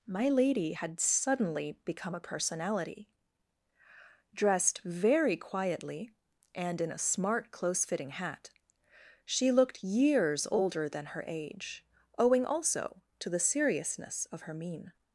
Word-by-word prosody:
My 215 +7 0
lady 255 - +3
had 165 0 -7
suddenly 190 - +2
become 170 0 -7
a 175 - -8
personality. 180 +6 -4 1.2
Dressed 190 -3 +3
very 215 - +3
quietly, 190 +3 -5 0.4
and 175 -1 -4
in 165 - -1
a - - -10
smart 225 +4 +1
close 180 0 0
fitting 145 -6 -5
hat, 175 +3 -8 0.7
she 260 -1 +2
looked 255 -4 +3
years 200 - +3
older 170 -5 +1
than 145 0 -8
her - - -8
age, 160 +4 -9 0.3
owing 255 +2 +5
also 295 - -1 0.2
to 200 - -6
the 175 -1 -1
seriousness 290 +11 +1
of 165 - -13
her 160 - -11
mien. 175 +4 -10
185 Hz, 125 wpm, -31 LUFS, 165-235 Hz, 1.2 s, owing